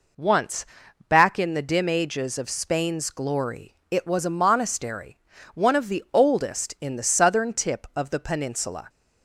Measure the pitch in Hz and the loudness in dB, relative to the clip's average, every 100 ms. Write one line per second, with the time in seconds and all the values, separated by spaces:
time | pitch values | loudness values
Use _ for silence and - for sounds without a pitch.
0 | _ - 170 196 113 - - - - _ | _ -6 0 0 0 -10 -12 -20 -20 _
1 | _ 156 185 - 170 160 139 170 180 165 | _ 6 6 4 -2 -2 0 0 0 0
2 | 160 139 131 131 123 - - 165 165 165 | -2 -4 -4 -6 -6 -8 -2 -2 0 -4
3 | 147 - 139 143 127 - - _ _ 180 | -6 -6 -2 -2 -2 -8 -16 _ _ -4
4 | 170 180 170 170 185 233 226 - 120 107 | -2 -2 -2 2 2 4 0 -6 -6 -8
5 | 78 _ _ - - - 220 285 220 190 | -12 _ _ -20 -20 2 2 2 0 -6
6 | - - 285 254 117 - - - 143 123 | 0 4 4 4 -2 -6 -10 -8 -8 -4
7 | - - 175 214 226 - 185 120 - - | -2 4 4 4 -2 -4 -2 -4 -6 -8
8 | 135 147 - 156 135 117 - 87 - _ | -4 -6 -4 -4 -4 -6 -6 -8 -14 _
9 | _ _ | _ _